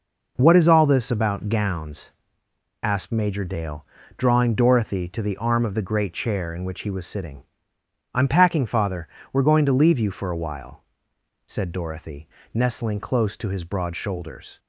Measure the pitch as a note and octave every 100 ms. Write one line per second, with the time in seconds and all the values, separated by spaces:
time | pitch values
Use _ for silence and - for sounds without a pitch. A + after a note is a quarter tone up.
0 | _ _ _ - C#3+ F3+ D#3+ D#3+ D3+ C3+
1 | - A2 G#2+ G2+ G#2 G#2+ G#2 E2+ D#2 D2
2 | - _ _ _ _ _ _ _ A2 G2+
3 | - A2+ G#2 G2 F#2 F2 D#2+ D2 _ _
4 | - - B2+ A#2+ B2 A2 B2 B2+ A2 F#2+
5 | F2+ - G#2 G2 A#2 A#2 A2+ G2+ F#2 G#2+
6 | G2+ - A#2+ G2+ E2+ E2+ F#2 F#2 G#2+ F#2+
7 | F2 G#2 E2 C#2 - _ _ _ _ _
8 | _ A#2+ C3 D#3 F3+ D#3+ A#2+ A#2 G2+ F#2
9 | D#2+ - - C3+ C3+ D#3 C#3+ C3 D#3+ C#3
10 | G#2 - F#2+ E2+ D#2+ C#2+ B1+ C#2+ _ _
11 | _ _ _ _ - - F#2 F2 E2 D#2
12 | - C#2+ - _ _ A2+ B2 - A2+ G#2
13 | - B2+ G#2+ - G2 F#2+ E2+ G2 F2 F2
14 | G#2+ F2+ D#2+ B1 - -